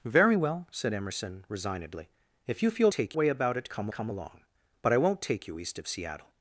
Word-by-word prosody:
"Very 215 - +7
well," 170 -1 0
said 120 -4 -2
Emerson, 95 -1 -6
resignedly, 95 -5 -7 0.4
"If - - -3
you 225 - +5
feel 225 -2 +6
take 175 - -2
way 155 -1 +5
about 130 -3 +1
it, 125 - -5
come 105 -1 -6
come 110 +1 -6
along; 100 -4 -9 0.4
but - - +3
I 120 - +7
won't 190 +8 +3
take 100 - -3
you 80 - -9
east 85 - -6
of - - -12
Seattle." - - -6
120 Hz, 215 wpm, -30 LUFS, 100-165 Hz, 0.4 s, Very